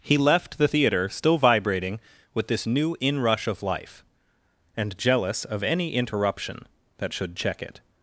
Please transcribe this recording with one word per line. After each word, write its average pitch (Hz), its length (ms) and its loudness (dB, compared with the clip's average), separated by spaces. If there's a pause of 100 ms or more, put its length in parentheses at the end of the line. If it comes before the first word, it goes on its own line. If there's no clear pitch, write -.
He 147 160 2
left 143 400 0
the 147 100 2
theatre 104 440 2
still 160 300 2
vibrating 104 600 2 (340)
with 110 140 -2
this 113 200 -2
new 147 340 0
inrush 127 480 2
of 101 160 -4
life, - 400 -6 (720)
and 107 200 -4
jealous 110 480 0
of 101 200 -4
any 165 300 -2
interruption 101 720 -2 (320)
that 95 140 -4
should 92 220 -6
check - 260 -4
it. - 200 -12 (220)